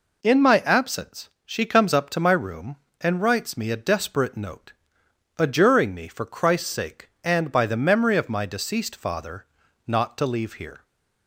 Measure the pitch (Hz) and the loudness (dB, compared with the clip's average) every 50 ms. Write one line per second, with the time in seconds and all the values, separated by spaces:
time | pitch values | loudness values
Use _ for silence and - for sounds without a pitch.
0 | _ _ _ _ - 214 254 269 277 262 233 190 - 147 180 247 262 - - - | _ _ _ _ 2 4 4 6 6 6 6 6 4 4 2 2 2 -2 -8 -10
1 | - _ - - - _ _ _ _ - - - 226 226 - 226 220 180 - 143 | -10 _ -16 -20 -20 _ _ _ _ -10 -4 -4 -4 4 4 4 4 6 2 0
2 | 143 - - 165 170 180 190 170 104 92 - 82 82 85 147 _ _ _ _ _ | 0 0 -6 0 2 2 2 2 0 -6 -10 -10 -12 -12 -14 _ _ _ _ _
3 | - 170 180 175 196 226 240 226 - - - - 107 110 117 113 - - 208 202 | -2 -2 0 0 0 0 0 0 -2 -8 -8 -6 -4 -4 -4 -2 0 0 0 0
4 | - - - 143 131 120 - 110 104 92 69 - _ - _ _ _ _ _ _ | 0 -4 0 -2 -2 -2 -4 -8 -10 -10 -12 -16 _ -20 _ _ _ _ _ _
5 | _ _ _ _ _ _ _ - 160 143 123 151 185 240 269 240 151 101 92 87 | _ _ _ _ _ _ _ -4 -2 -2 2 4 4 4 4 4 2 0 -4 -10
6 | 82 78 - - 113 - - - - 165 175 170 - - - - 90 78 - - | -12 -14 -8 -10 -10 -10 -6 0 0 0 0 0 -4 -6 -6 -6 -6 -8 -10 -18
7 | - _ _ _ - 170 175 170 165 143 - 127 117 104 113 113 135 175 202 226 | -20 _ _ _ -4 -2 -2 0 -2 0 2 0 2 2 0 0 2 2 2 2
8 | 233 233 214 170 - - 110 104 104 90 98 98 - - 208 226 214 - - _ | 2 2 0 0 -2 -2 -4 -4 -4 -4 -6 -8 -6 -4 -4 -4 -4 -6 -12 _
9 | - 95 85 82 78 85 82 101 - _ _ _ _ _ _ _ _ - 113 110 | -6 -6 -4 -4 -8 -10 -14 -14 -16 _ _ _ _ _ _ _ _ -2 0 0
10 | 117 110 _ - 147 131 120 117 113 110 - - 92 76 76 - _ _ _ _ | 0 -2 _ -4 -4 -2 -2 -4 -6 -6 -8 -14 -14 -14 -14 -20 _ _ _ _
11 | _ _ _ _ _ | _ _ _ _ _